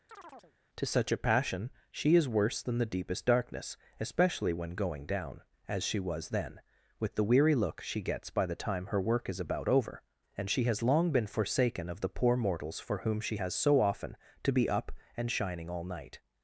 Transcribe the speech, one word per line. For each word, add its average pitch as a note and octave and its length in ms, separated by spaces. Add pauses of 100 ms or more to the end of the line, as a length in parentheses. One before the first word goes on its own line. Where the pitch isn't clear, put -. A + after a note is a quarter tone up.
(760)
To C3+ 100
such - 260
a A2 60
passion, A#2 520 (200)
she D#3 260
is D3 140
worse G#2+ 320
than A#2+ 160
the A#2+ 80
deepest F#2 400
darkness, A#2+ 500 (240)
especially C#3 540
when E2+ 200
going E2 300
down, E2 380 (260)
as G2+ 160
she - 160
was E2+ 300
then, F#2+ 320 (360)
with - 180
the G#2 80
weary C#3 300
look G2+ 280
she - 180
gets E2 300
by G2 160
the F2 100
time F#2+ 300
her G2+ 140
work A2+ 280
is F#2+ 120
about D#2+ 280
over, B2 340 (340)
and G2 140
she B2 140
has A2+ 180
long D#3 300
been A#2+ 140
forsaken G#2+ 640
of F2+ 100
the F2 80
poor B2 300
mortals E2+ 420
for G#2 180
whom G#2+ 220
she G#2 160
has F#2+ 220
so C#3+ 240
often G2+ 360 (280)
to C3 80
be B2 180
up - 220 (260)
and A#2+ 140
shining F2 380
all F2 140
night. E2+ 360 (240)